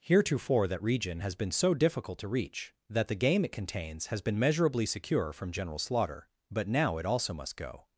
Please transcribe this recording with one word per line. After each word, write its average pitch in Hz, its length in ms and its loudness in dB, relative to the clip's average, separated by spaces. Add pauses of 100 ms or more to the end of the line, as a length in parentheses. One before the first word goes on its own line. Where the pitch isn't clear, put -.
Heretofore 139 640 4
that 87 140 -2
region 104 380 0
has 92 180 -4
been 95 160 -2
so 180 240 4
difficult 131 440 0
to 101 100 -8
reach - 440 -4 (160)
that 107 200 0
the 104 80 -2
game 156 260 4
it - 80 -2
contains 82 560 -6
has 107 140 -4
been 107 180 0
measurably 135 480 2
secure 98 460 -2
from 92 180 -6
general 85 280 -4
slaughter; 104 500 -2 (200)
but 98 200 -2
now 113 300 2
it 82 60 -4
also 104 280 0
must 71 240 -8
"go." - 280 -10 (120)